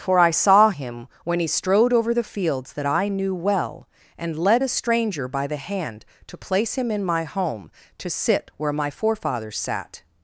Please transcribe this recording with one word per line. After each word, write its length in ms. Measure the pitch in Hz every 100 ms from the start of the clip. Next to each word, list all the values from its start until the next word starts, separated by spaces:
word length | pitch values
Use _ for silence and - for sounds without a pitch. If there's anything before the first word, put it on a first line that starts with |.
For 160 | - 185
I 140 | 170
saw 400 | 160 202 196 214
him 400 | 147 131 120 120 _
when 160 | - 175
he 80 | 165
strode 440 | - - 202 240
over 220 | 240 226
the 80 | 240
fields 520 | 226 - 170 131 127
that 120 | - 143
I 220 | 156 202
knew 260 | 196 190
well 540 | 185 180 196 117 107 - _ _ -
and 220 | 170 151
led 260 | 180 240
a 60 | 269
stranger 600 | - - 233 226 170 127
by 180 | 135 143
the 80 |
hand 500 | 147 139 196 143 110 - _ -
to 100 | 175
place 380 | - 190 220
him 160 | - 240
in 140 | 208
my 180 | 190 165
home 480 | 160 196 175 110 80 _ _ -
to 100 | 180
sit 420 | - - 208 - -
where 160 | 151
my 180 | 147 143
forefathers 680 | - 220 220 151 123 110 -
sat. 460 | - 107 - - _ _